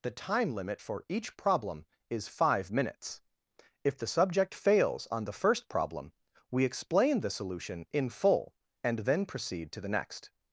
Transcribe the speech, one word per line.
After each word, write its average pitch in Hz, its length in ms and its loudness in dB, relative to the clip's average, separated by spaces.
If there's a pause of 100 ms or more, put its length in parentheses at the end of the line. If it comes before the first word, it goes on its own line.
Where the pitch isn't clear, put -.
The 123 60 -4
time 196 460 -2
limit 98 260 -4
for - 300 -6
each 214 280 -6
problem 104 480 0 (240)
is 110 200 -4
five 107 420 2
minutes. - 500 -4 (640)
If 135 160 0
the 113 80 -4
subject 190 480 2
fails 165 540 2
on 110 160 -2
the 104 100 -6
first 226 320 0
problem, 78 460 -4 (400)
we 131 120 2
explain 208 540 2
the 107 120 -2
solution 90 600 -6
in 139 180 0
full - 460 2 (260)
and 117 200 0
then 156 260 2
proceed 85 460 -8
to 101 80 -8
the 98 100 -6
next. - 400 -4 (220)